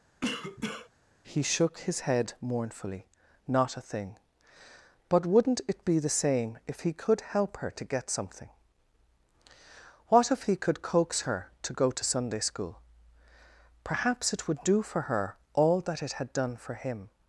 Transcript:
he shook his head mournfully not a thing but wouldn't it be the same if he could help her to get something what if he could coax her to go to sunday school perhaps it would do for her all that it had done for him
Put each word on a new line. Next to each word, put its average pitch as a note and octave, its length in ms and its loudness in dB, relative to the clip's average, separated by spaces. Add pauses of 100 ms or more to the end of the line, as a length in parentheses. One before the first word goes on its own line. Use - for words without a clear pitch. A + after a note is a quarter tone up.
(1300)
he - 160 -2
shook - 360 2
his - 240 -4
head B2 380 2
mournfully A2+ 680 -4 (400)
not B2+ 280 2
a B2+ 60 -10
thing G#2 340 -8 (920)
but F3 180 4
wouldn't A#3+ 400 4
it - 180 -4
be E3 140 4
the D3 180 0
same A#2 520 2
if - 140 -8
he E3 120 0
could A3 260 2
help - 360 -2
her - 160 -6
to - 120 -10
get B2 280 -4
something - 400 -8 (1600)
what A#3 220 6
if C4 120 0
he G3 120 2
could - 280 -2
coax - 400 0
her G2+ 280 -4 (120)
to - 100 -10
go C3 180 2
to - 140 -6
sunday A#2 360 -2
school - 420 -6 (1040)
perhaps - 500 -2
it - 120 -8
would D#3+ 180 -2
do G#3 180 6
for - 260 -6
her G#2+ 300 -2 (160)
all E3 260 6
that E3+ 220 -4
it C#3 100 -6
had - 220 -6
done B2 220 0
for - 180 -10
him A2 340 -8 (200)